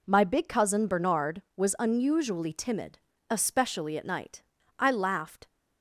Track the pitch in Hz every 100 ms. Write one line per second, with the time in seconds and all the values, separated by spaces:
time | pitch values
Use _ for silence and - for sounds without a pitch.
0 | - 196 196 262 - 247 208 208 220 180
1 | 180 165 147 175 _ - 196 196 226 233
2 | 269 320 262 175 165 156 - 170 82 -
3 | _ _ _ 220 - - 254 - 151 156
4 | - 165 - - _ _ _ - 269 240
5 | 185 185 156 - - _ _ _